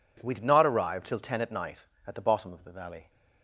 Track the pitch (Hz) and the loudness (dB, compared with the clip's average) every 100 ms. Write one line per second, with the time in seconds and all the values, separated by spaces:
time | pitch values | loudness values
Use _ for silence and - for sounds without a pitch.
0 | _ - 117 104 120 147 156 113 90 92 | _ -10 -8 -4 6 6 6 4 0 -6
1 | - 117 - 117 117 104 85 73 - _ | -6 -8 -4 -4 -4 -4 -6 -10 -20 _
2 | - - 104 107 95 87 87 90 87 82 | -14 -2 2 2 0 -16 -18 -14 -12 -14
3 | - _ _ _ | -18 _ _ _